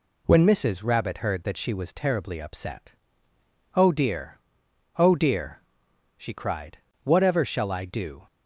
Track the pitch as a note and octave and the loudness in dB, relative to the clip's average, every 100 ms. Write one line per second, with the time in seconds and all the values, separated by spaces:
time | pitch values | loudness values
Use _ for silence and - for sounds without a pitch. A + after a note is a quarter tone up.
0 | _ _ - E3 F3 G#3 B2 F2+ A2 A#2 | _ _ 4 6 6 4 0 -2 0 0
1 | F#2+ F2 A2 F#2+ G2+ F#2 - G2 F2+ - | -2 -4 -4 -4 -4 -6 -6 -4 -6 -6
2 | C#3+ A#2 F#2+ E2 D#2 - - A1+ _ _ | -4 -4 -6 -10 -10 -10 -10 -12 _ _
3 | _ _ _ _ _ _ _ - F#3 D3+ | _ _ _ _ _ _ _ 2 4 4
4 | C3 E2 C#2 - _ _ _ _ _ - | 0 -2 -8 -18 _ _ _ _ _ 2
5 | F3 D#3+ D3+ F#2+ C#2 - _ _ _ _ | 4 4 2 0 -4 -14 _ _ _ _
6 | _ _ - - G#2+ E2 D2+ - _ _ | _ _ -12 -8 -6 -6 -10 -20 _ _
7 | C3 F3 F#3+ F3 C3+ - G2+ F#2 F#2 A#2 | 0 2 4 2 -2 -2 -4 -4 -6 -6
8 | E2+ C2+ - _ | -6 -10 -20 _